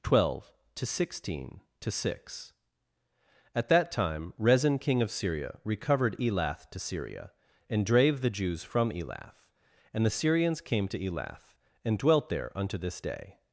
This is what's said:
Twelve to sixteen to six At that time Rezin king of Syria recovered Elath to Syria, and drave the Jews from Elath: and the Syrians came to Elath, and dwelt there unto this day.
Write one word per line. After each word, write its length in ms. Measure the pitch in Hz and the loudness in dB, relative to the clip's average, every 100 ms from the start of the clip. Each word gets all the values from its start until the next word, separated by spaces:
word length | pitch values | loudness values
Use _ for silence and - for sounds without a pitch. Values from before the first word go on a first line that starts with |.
Twelve 480 | - 123 82 67 - _ _ | 4 4 4 -2 -12 _ _
to 100 | - | -8
sixteen 760 | 120 - 175 - - 76 65 - _ _ | -6 -4 -4 -4 -6 -6 -8 -14 _ _
to 120 | - | -6
six 600 | - 92 - - - - _ _ _ _ _ _ _ _ _ _ | -2 -4 -4 -12 -16 -16 _ _ _ _ _ _ _ _ _ _
At 160 | - - | -6 4
that 220 | 170 165 | 4 4
time 420 | - 87 78 85 - | -2 -2 -2 -8 0
Rezin 420 | 110 127 147 139 | 4 6 4 2
king 220 | - 127 | 0 2
of 100 | 110 | 0
Syria 480 | - 95 78 69 - | 0 -2 -2 -4 -8
recovered 540 | 104 107 - 139 123 98 | -6 -4 0 2 2 0
Elath 520 | 120 98 78 - - | 0 0 -2 -4 -12
to 80 | 95 | -12
Syria, 520 | - 87 58 50 50 _ _ _ _ | -6 -6 -6 -10 -14 _ _ _ _
and 160 | 107 | -2
drave 360 | 98 120 147 139 | 4 6 4 2
the 100 | 127 | -2
Jews 320 | 101 92 82 | 0 -2 -2
from 280 | - 120 117 | -2 0 0
Elath: 600 | 87 71 50 - _ _ _ _ _ _ | -2 -6 -10 -14 _ _ _ _ _ _
and 100 | 113 | 0
the 140 | 113 - | 0 2
Syrians 420 | 156 165 170 160 | 2 2 2 -2
came 280 | - 110 98 | -2 -2 0
to 120 | 87 | -2
Elath, 560 | 95 82 50 - _ _ _ _ | -4 -4 -6 -12 _ _ _ _
and 140 | 113 107 | -2 2
dwelt 300 | 143 156 - | 4 4 2
there 220 | 76 62 - | -4 -4 -4
unto 220 | 98 92 | -4 -4
this 200 | 90 - | -4 -4
day. 420 | 80 50 95 - _ | -8 -8 -12 -20 _